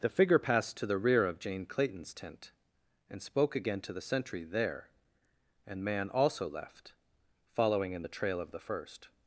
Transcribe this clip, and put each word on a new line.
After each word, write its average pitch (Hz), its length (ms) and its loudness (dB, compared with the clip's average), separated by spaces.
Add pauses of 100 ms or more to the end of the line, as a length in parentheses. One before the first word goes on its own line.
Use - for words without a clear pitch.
The 113 80 2
figure 180 300 6
passed 117 380 2
to 113 100 -4
the 101 100 0
rear 113 300 6
of 82 100 -4
Jane 95 300 -6
Clayton's 107 480 -4
tent - 360 -14 (560)
and 98 140 -12
spoke 143 340 2
again 101 260 -2
to - 120 -10
the 92 80 -6
sentry 127 420 -4
there, 85 460 -2 (800)
and 95 160 -6
man 101 260 -2
also 127 400 2
left, - 440 -12 (600)
following 104 400 2
in 87 100 -6
the 85 60 -8
trail 92 340 -2
of 80 120 -8
the 82 80 -8
first. - 480 -10 (180)